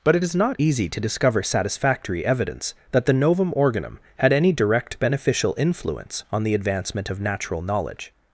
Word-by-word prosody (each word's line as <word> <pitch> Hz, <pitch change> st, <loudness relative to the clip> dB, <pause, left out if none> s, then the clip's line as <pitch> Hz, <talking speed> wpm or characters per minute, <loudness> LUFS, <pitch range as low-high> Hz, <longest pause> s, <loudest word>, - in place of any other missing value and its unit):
But 155 Hz, +2 st, +6 dB
it 175 Hz, +1 st, +2 dB
is 180 Hz, 0 st, -2 dB
not 220 Hz, +8 st, +2 dB
easy 135 Hz, -, +1 dB
to -, -, -6 dB
discover -, -, +1 dB
satisfactory -, -, -1 dB
evidence -, -, -2 dB, 0.2 s
that 125 Hz, +1 st, +2 dB
the 140 Hz, -, +5 dB
'Novum 170 Hz, +7 st, +3 dB
Organum' 135 Hz, -7 st, 0 dB, 0.2 s
had 130 Hz, 0 st, +4 dB
any 165 Hz, +7 st, +5 dB
direct 115 Hz, -4 st, 0 dB
beneficial 140 Hz, -2 st, +1 dB
influence 170 Hz, +6 st, -3 dB
on 105 Hz, +1 st, 0 dB
the 110 Hz, -1 st, +1 dB
advancement 100 Hz, -1 st, -3 dB
of 95 Hz, +1 st, -6 dB
natural 100 Hz, -5 st, -3 dB
knowledge. 100 Hz, +1 st, -5 dB
130 Hz, 175 wpm, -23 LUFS, 105-155 Hz, 0.2 s, But